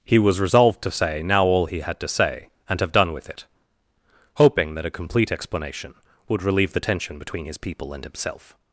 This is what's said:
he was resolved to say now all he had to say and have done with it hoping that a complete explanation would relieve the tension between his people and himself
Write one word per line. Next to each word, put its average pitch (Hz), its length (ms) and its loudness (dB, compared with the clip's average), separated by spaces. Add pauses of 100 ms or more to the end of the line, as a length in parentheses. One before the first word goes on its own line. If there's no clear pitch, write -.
he 113 160 4
was 98 200 4
resolved 113 420 4
to 95 100 -4
say 78 300 -4
now 95 240 2
all 92 220 4
he 82 140 -8
had - 180 -8
to 78 80 -8
say 71 420 -2 (180)
and 92 120 -4
have 90 120 -4
done 90 220 4
with 71 160 -12
it - 160 -16 (880)
hoping 82 400 4
that 78 100 -6
a 82 60 -4
complete 101 400 -2
explanation - 640 -8 (340)
would 104 160 -2
relieve 98 300 2
the 95 60 -2
tension 85 400 -4
between 78 280 -10
his 76 120 -10
people 71 360 -10
and 71 100 -12
himself - 520 -12 (180)